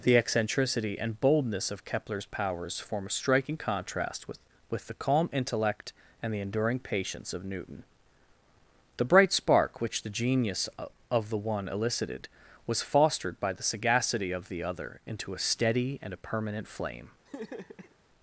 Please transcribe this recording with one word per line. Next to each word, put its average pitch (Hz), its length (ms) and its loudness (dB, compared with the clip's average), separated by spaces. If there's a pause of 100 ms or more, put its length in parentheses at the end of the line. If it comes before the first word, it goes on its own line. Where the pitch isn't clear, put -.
The 123 140 8
eccentricity 113 800 2
and 110 220 -4
boldness 131 480 2
of 101 160 -8
Kepler's 107 400 -4
powers 87 580 -4
form 101 220 -6
a 92 60 -8
striking 135 460 0
contrast - 680 -4
with - 120 -10 (320)
with 110 160 -4
the 110 80 -8
calm 151 360 2
intellect 110 640 -2 (300)
and 113 100 -2
the 104 60 -2
enduring 110 400 0
patience - 540 -4
of 90 120 -6
Newton. 95 380 -8 (1120)
The 123 80 2
bright 185 260 8
spark - 480 4
which - 220 -2
the 113 80 -6
genius 117 580 0 (440)
of 113 180 0
the 110 80 0
one 104 320 -2
elicited, 98 600 -2 (360)
was 117 160 0
fostered 143 580 4
by 95 140 0
the - 100 -8
sagacity 117 680 2
of 90 160 -4
the 85 160 -4
other 87 420 -6
into 107 280 -6
a 87 60 -8
steady 123 640 0
and 101 120 -8
a - 40 -10
permanent 110 500 -4
flame. 60 440 -8 (1120)